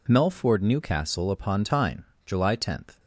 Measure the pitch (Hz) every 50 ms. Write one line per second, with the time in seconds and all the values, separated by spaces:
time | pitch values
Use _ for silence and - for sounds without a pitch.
0 | _ - 120 127 151 185 180 - - 123 113 98 95 107 127 147 - - 85 76
1 | 76 - - 87 87 98 98 - - 104 98 101 104 - 147 143 131 80 62 -
2 | - _ _ _ _ - 101 92 92 98 113 117 - - 78 - - - - _
3 | _